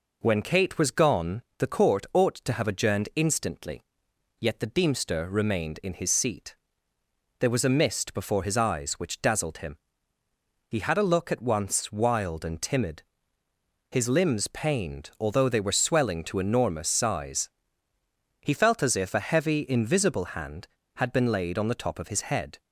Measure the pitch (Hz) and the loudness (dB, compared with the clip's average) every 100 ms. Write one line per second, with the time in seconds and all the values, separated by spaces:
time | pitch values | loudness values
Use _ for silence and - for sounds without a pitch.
0 | _ _ 113 107 - 180 190 - 156 - | _ _ 2 2 2 0 0 0 0 4
1 | 151 104 82 104 _ _ 131 - 196 101 | 4 4 0 -6 _ _ -4 4 4 4
2 | - 180 185 - - - 107 101 110 101 | 0 2 2 0 -6 -2 -2 0 2 2
3 | 104 - - - 95 73 - 64 _ _ | 0 0 0 0 -4 -6 -10 -10 _ _
4 | _ _ _ _ 113 - 110 - 170 127 | _ _ _ _ -2 -2 -2 2 2 0
5 | - 82 87 101 107 95 80 78 98 87 | -2 -4 0 0 2 0 -2 -6 -10 -6
6 | 92 - 131 92 - - _ _ _ _ | -2 0 0 -4 -16 -20 _ _ _ _
7 | _ _ _ _ 123 120 131 135 139 - | _ _ _ _ 0 2 2 4 2 0
8 | - - - 101 95 110 110 80 71 - | -6 -6 -2 0 0 0 0 -2 -6 -8
9 | 87 - 127 107 85 - 78 73 _ _ | -8 -2 0 0 -4 -8 -12 -12 _ _
10 | _ _ _ _ _ _ _ 113 - 175 | _ _ _ _ _ _ _ -4 0 0
11 | 202 170 - - 120 107 98 - - 104 | 2 2 0 -4 2 0 0 -4 -4 0
12 | 120 117 92 80 82 82 - 135 92 78 | 2 2 -2 -4 -6 -6 -2 -2 -2 -6
13 | _ _ _ _ _ _ _ _ _ 131 | _ _ _ _ _ _ _ _ _ -2
14 | 120 139 185 107 - - 156 135 85 69 | 2 2 2 0 -4 -4 -2 -2 -4 -8
15 | - _ 107 135 131 117 98 - - 160 | -14 _ 0 2 2 2 0 0 2 2
16 | 120 82 80 98 95 123 117 78 78 - | 2 -2 -2 -2 2 2 2 0 -2 0
17 | 117 85 69 67 - _ _ _ _ _ | 0 -2 -4 -6 -6 _ _ _ _ _
18 | _ _ _ _ - 143 220 226 131 101 | _ _ _ _ -4 2 2 4 0 0
19 | 92 107 - 160 151 151 135 127 110 185 | 0 -2 0 0 2 -2 0 0 2 2
20 | 196 104 87 87 71 76 - _ _ - | 2 0 -6 -6 -8 -12 -16 _ _ -6
21 | 127 131 123 104 87 92 107 123 87 78 | -2 2 2 0 0 -2 -2 -2 -4 -6
22 | 87 101 - 131 71 - _ | -6 -6 -2 -4 -6 -14 _